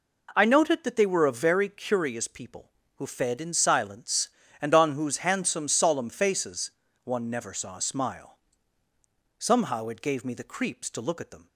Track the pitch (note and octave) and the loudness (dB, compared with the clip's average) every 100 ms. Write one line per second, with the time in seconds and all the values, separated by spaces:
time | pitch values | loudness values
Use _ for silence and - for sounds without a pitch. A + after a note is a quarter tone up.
0 | _ _ - - A3 C#4+ D#4+ E4 B3 - | _ _ -4 2 6 6 4 0 0 2
1 | G3+ F3+ D3 A#2+ E3 F#3 G3+ - - G3+ | 4 6 4 4 2 2 0 -6 0 0
2 | D3+ A2+ - - B2 - - _ _ _ | 0 -4 -8 -10 -16 -16 -20 _ _ _
3 | C#3 - B2+ A#2+ E3 D#3+ F3 C#3+ G#2 G2+ | -12 -4 -2 -2 -4 0 4 2 0 -10
4 | - - - _ _ - D3+ D#3+ D#3+ C#3 | -4 -4 -4 _ _ -8 4 6 6 0
5 | D3+ - E3+ G3 E3+ F3 D3 - F3 C#3 | -4 -2 -2 -2 -2 -4 -2 2 2 2
6 | A#2 - G3 - G#2 F#2 - _ _ _ | -4 -2 -2 0 -6 -8 -10 _ _ _
7 | - B2 A#2 A#2+ G#2 F#2+ G2+ F#2+ - C3+ | -6 -4 -4 -6 -8 -10 -10 -6 -6 -2
8 | B2+ F2 C2+ _ _ _ _ _ _ _ | -4 -6 -18 _ _ _ _ _ _ _
9 | _ _ _ _ - A#3+ E3 A#2 A2 A2+ | _ _ _ _ 2 2 2 -4 -6 -6
10 | D3 C3+ B2 A#2 - - A#3+ - - - | -4 -4 -6 -10 -12 -6 -6 -6 -10 -6
11 | A#2+ E3+ - E2+ F2 | -6 -6 -10 -16 _